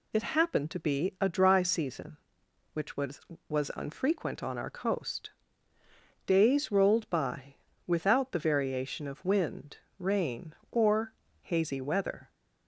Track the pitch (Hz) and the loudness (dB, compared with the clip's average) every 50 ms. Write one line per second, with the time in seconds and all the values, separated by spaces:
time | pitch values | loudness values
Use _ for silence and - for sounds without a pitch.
0 | _ _ - 220 208 - - 302 339 330 - 160 143 156 - 175 - 151 143 139 | _ _ -2 -2 -2 0 0 0 0 2 0 -2 -2 -2 -6 -4 -2 -2 0 0
1 | 156 190 _ _ 196 190 - - 190 185 190 190 180 - - - 151 131 - - | -2 -2 _ _ -2 -2 2 4 4 6 6 4 2 0 -2 -2 -2 -4 -6 -8
2 | - 147 151 _ _ _ _ _ _ _ _ _ _ _ _ 151 147 - - - | -12 -12 -14 _ _ _ _ _ _ _ _ _ _ _ _ -6 -6 -6 -4 -6
3 | 143 123 - - - - 165 - _ _ 151 151 147 - - - - 143 - - | -6 -6 -6 -16 -16 -18 -18 -20 _ _ -2 -2 -2 -2 -4 -6 -6 -6 -4 0
4 | - 277 339 - - 143 131 - - 127 127 123 123 131 - - - 233 202 - | 0 0 0 0 -4 -6 -6 -4 -6 -6 -4 -4 -6 -8 -8 -4 -2 -2 -2 -2
5 | - - - - - - _ _ _ _ _ _ _ _ _ _ _ _ - - | -4 -10 -12 -12 -14 -16 _ _ _ _ _ _ _ _ _ _ _ _ -20 -20
6 | _ _ _ _ _ - 190 190 208 240 277 285 - - 208 196 196 202 214 226 | _ _ _ _ _ 2 4 6 6 6 4 2 0 2 4 4 6 6 4 2
7 | 214 _ - 165 143 127 139 135 127 139 - _ _ _ _ _ _ - 175 165 | 0 _ -2 0 0 -2 -4 -6 -12 -18 -20 _ _ _ _ _ _ -2 -2 0
8 | - 190 226 269 262 _ - 165 - 160 151 143 139 135 131 127 131 - - - | 2 2 2 2 0 _ -4 -2 0 2 2 2 0 0 -2 -4 -4 -4 -6 -8
9 | 151 139 139 - - 180 202 202 175 127 - - 139 143 - - _ _ _ _ | -6 -8 -8 -6 -2 0 2 2 2 0 -4 -10 -14 -16 -20 -20 _ _ _ _
10 | 180 190 208 202 175 135 120 117 - 156 - _ _ _ - 240 220 208 208 214 | -2 0 0 0 0 -2 -4 -6 -10 -14 -16 _ _ _ 0 2 4 4 4 2
11 | 226 220 _ _ _ _ _ _ _ - 175 165 160 - 139 135 131 139 160 - | -2 -6 _ _ _ _ _ _ _ -2 0 0 0 0 -4 -4 -2 0 -2 0
12 | 170 - - - 127 _ _ _ _ _ _ _ _ | -2 -2 -8 -8 -16 _ _ _ _ _ _ _ _